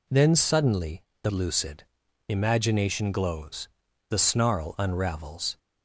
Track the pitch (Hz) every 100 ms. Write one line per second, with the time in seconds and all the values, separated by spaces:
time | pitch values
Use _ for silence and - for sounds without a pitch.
0 | _ 131 151 165 - 156 143 98 80 80
1 | _ _ 107 98 90 - - 76 - _
2 | _ _ - 101 107 117 113 107 98 -
3 | 104 98 92 80 71 - - _ _ _
4 | _ 104 - 120 117 98 78 - 98 90
5 | 92 78 76 76 - - _ _